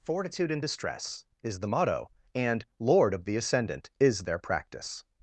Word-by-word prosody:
"Fortitude 175 Hz, 0 st, -1 dB
in 155 Hz, -1 st, -1 dB
Distress" 150 Hz, -1 st, -4 dB, 0.2 s
is 110 Hz, -5 st, -5 dB
the 105 Hz, -, -4 dB
motto -, -, +1 dB, 0.3 s
and 115 Hz, -3 st, +1 dB
lord 115 Hz, -4 st, +6 dB
of 90 Hz, -2 st, -4 dB
the 105 Hz, +2 st, -1 dB
ascendant 115 Hz, 0 st, 0 dB
is 125 Hz, -9 st, +6 dB
their 90 Hz, -, -2 dB
practice. -, -, -5 dB
115 Hz, 160 wpm, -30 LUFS, 105-150 Hz, 0.3 s, lord